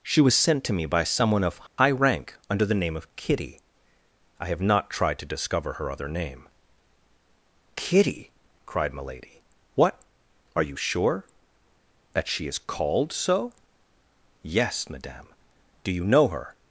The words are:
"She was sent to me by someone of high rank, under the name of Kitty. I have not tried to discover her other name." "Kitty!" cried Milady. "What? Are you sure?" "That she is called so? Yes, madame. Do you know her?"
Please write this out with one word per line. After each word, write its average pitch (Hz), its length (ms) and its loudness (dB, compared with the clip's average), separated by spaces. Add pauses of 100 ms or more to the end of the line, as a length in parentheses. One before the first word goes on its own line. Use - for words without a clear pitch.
"She - 180 4
was 131 140 6
sent 151 300 2
to 117 80 0
me 85 120 0
by 82 180 2
someone 107 400 2
of 87 160 -2
high - 320 0
rank, 127 440 0 (140)
under 101 160 2
the 104 100 0
name 85 220 -2
of - 180 -12
Kitty. 98 460 -4 (760)
I 87 80 -8
have 85 140 -2
not 101 280 2
tried 76 300 -2
to - 80 -12
discover 76 460 -4
her 71 180 -6
other 71 160 -8
name." 73 420 -6 (1300)
"Kitty!" 170 560 0 (340)
cried 76 300 -2
Milady. 67 480 -12 (320)
"What? - 280 2 (520)
Are 80 80 0
you 71 120 -6
sure?" 120 520 -2 (880)
"That 80 140 -2
she - 200 -6
is 69 100 -6
called 87 560 -2
so? 226 400 -2 (880)
Yes, 101 480 -2
madame. 65 380 -14 (560)
Do 95 80 -2
you 87 120 -2
know 123 260 6
her?" 71 260 -8 (140)